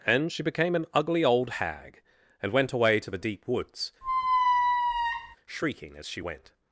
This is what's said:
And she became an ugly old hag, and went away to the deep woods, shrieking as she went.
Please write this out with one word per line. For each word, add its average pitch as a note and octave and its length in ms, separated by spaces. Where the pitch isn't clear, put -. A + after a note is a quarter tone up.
And C#3 260
she - 120
became E3 320
an E3 180
ugly E3 300
old B2 280
hag, D#2+ 500
and G2+ 100
went C3 220
away A2+ 260
to G#2+ 120
the F#2+ 100
deep G#2 300
woods, - 440
shrieking D#2+ 520
as D2+ 100
she - 140
went. E2 340